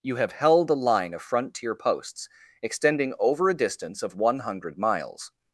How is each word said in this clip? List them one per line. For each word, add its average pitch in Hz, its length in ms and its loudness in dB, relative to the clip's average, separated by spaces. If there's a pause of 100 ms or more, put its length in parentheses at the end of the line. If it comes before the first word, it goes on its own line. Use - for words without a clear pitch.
You 127 120 -4
have - 160 -2
held 160 380 4
a 160 40 4
line 110 400 2
of 85 80 -10
frontier 120 540 -4
posts - 540 -4 (340)
extending 139 580 0
over 147 300 2
a 185 40 0
distance 120 480 -4
of 92 140 -8
one 117 240 2
hundred 92 380 -8
miles. 87 540 -2 (220)